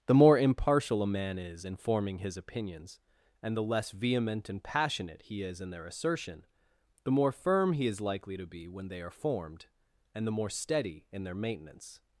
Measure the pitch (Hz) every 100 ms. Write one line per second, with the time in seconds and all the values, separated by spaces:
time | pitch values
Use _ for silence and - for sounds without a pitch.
0 | - 135 151 139 135 127 - 143 - 107
1 | 101 98 95 92 87 85 92 92 - 110
2 | 101 92 98 92 - 123 104 82 92 -
3 | _ _ _ _ 110 113 110 110 - 95
4 | 120 123 113 107 - 98 - 147 151 -
5 | 90 78 - 104 92 87 92 87 82 -
6 | 160 165 - 80 - _ _ _ _ _
7 | - 135 139 - 180 190 190 151 123 98
8 | 104 98 - 92 90 87 85 95 95 90
9 | 87 - 151 113 80 82 - _ _ _
10 | _ 110 110 107 107 - - 156 104 78
11 | _ 98 92 92 113 95 76 67 - -
12 | _ _